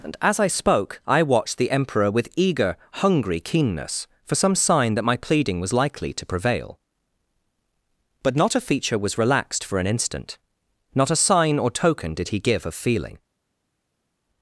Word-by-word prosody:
And - - -12
as 205 +3 +3
I 205 - +4
spoke 180 - 0
I 150 +7 +5
watched 135 -6 +1
the 125 - -1
Emperor 125 -7 +1
with 120 +3 -1
eager, 175 -6 +1 0.2
hungry 135 - +1
keenness 95 - -2 0.2
for - - -2
some 195 0 +3
sign 150 - +3
that 115 - -1
my 120 +2 +1
pleading 140 - 0
was 95 +4 -4
likely 130 +3 -1
to - - -8
prevail. 100 +5 -3 1.4
But 135 -1 +1
not 170 - +3
a 260 - +2
feature 135 - -1
was 100 -1 -4
relaxed - - +1
for 95 - -3
an 90 - -2
instant, 115 +3 -3 0.6
not 135 +3 +2
a - - +2
sign 160 -3 +5
or 125 -3 0
token 120 - 0
did 85 +1 -6
he 105 - -3
give - - 0
of - - -7
feeling. - - -3
130 Hz, 170 wpm, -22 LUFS, 105-165 Hz, 1.4 s, I